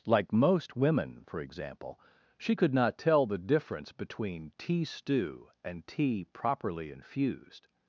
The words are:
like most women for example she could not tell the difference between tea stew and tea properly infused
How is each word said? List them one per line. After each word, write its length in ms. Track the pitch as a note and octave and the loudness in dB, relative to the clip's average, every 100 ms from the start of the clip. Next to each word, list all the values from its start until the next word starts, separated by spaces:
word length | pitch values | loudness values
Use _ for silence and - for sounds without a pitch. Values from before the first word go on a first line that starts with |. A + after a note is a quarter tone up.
like 260 | - A2 F#2 | 4 4 4
most 440 | A2 C#3+ F#3 - | 4 6 4 0
women 480 | A#2+ C#3+ D3 C#2 A#1+ - | 0 2 2 -2 -10 -10
for 120 | E2+ | -8
example 600 | C#2 D#2+ D2 - C2 - _ _ _ _ | -8 -8 -10 -10 -14 -14 _ _ _ _
she 180 | - | -2
could 200 | A3+ E3 | 2 2
not 240 | C3 A#2+ - | 4 2 2
tell 280 | D#3+ D#3 A#2+ | 2 4 4
the 120 | G2+ | -2
difference 540 | F#2+ D3+ - E2 C#2+ | 2 0 0 -10 -10
between 600 | - G2+ - G#2 E2+ D#2 - | -12 -12 -6 -6 -6 -12 -12
tea 280 | - E3+ D#3 | -2 -2 -2
stew 640 | - - C3+ E2+ B1+ - _ | -6 -2 0 0 -6 -18 _
and 220 | - F2 - | -12 -12 -10
tea 400 | - C#3+ G#2+ F2 | -2 0 0 -6
properly 600 | - A#2 C3+ G#2 E2 D#2 | -6 -4 -2 -4 -6 -8
infused 760 | C2+ - C3+ C3+ E2 C#2+ - _ _ | -12 -10 -2 -2 -2 -12 -20 _ _